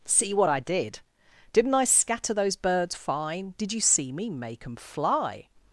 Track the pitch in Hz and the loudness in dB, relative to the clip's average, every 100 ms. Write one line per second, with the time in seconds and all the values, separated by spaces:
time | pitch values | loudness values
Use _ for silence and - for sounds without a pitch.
0 | - - 196 202 180 139 127 180 107 - | 2 0 2 2 4 2 0 -2 -2 -8
1 | _ _ _ _ _ 220 247 269 262 - | _ _ _ _ _ 4 4 2 4 2
2 | - 226 - 208 202 190 190 180 175 - | 2 -4 -2 0 0 0 0 0 0 -6
3 | - 143 156 175 190 185 208 220 - - | -4 -4 -4 -6 -10 -6 -6 0 2 2
4 | 131 139 233 143 120 117 - 117 - - | 0 -6 -6 -6 -8 -10 -12 -14 -12 -2
5 | 156 294 170 98 - _ _ | 0 0 -2 -8 -18 _ _